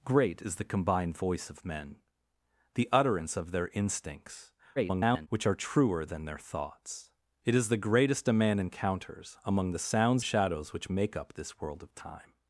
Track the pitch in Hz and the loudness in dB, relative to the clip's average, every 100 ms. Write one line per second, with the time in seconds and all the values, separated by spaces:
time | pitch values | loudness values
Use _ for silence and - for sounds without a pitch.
0 | - 135 113 85 107 82 101 101 90 92 | 4 4 4 0 -8 -6 -2 0 2 2
1 | 87 85 92 87 - 73 90 76 71 - | 0 -2 -2 -2 -6 -12 -10 -8 -10 -18
2 | _ _ _ _ _ _ _ - 120 127 | _ _ _ _ _ _ _ -4 4 4
3 | 135 95 80 - 85 90 90 104 101 - | 4 0 -2 -6 -4 -2 -2 -2 -2 -2
4 | - 73 - - - _ - - 92 92 | -8 -12 -16 -20 -20 _ -8 -4 -2 2
5 | 113 123 78 107 107 95 - 143 127 85 | 2 2 -2 0 0 0 0 2 4 2
6 | 78 82 78 76 - 80 73 - - - | -4 -6 -8 -10 -8 -6 -6 -10 -14 -14
7 | - _ _ _ - 123 110 113 104 113 | -16 _ _ _ 2 2 2 0 4 4
8 | 135 139 - 110 110 101 90 - 101 95 | 4 2 2 4 4 2 -2 -2 -2 -2
9 | - - - - - 98 92 85 - 110 | -6 -14 -16 -10 0 0 0 -2 -2 2
10 | 113 127 - 107 95 80 76 85 - 95 | 4 2 2 2 2 -2 -6 -10 -4 -2
11 | 107 - 73 - 80 - 78 73 - - | -2 -4 -10 -12 -14 -10 -10 -10 -14 -16
12 | 82 78 - _ | -16 -16 -20 _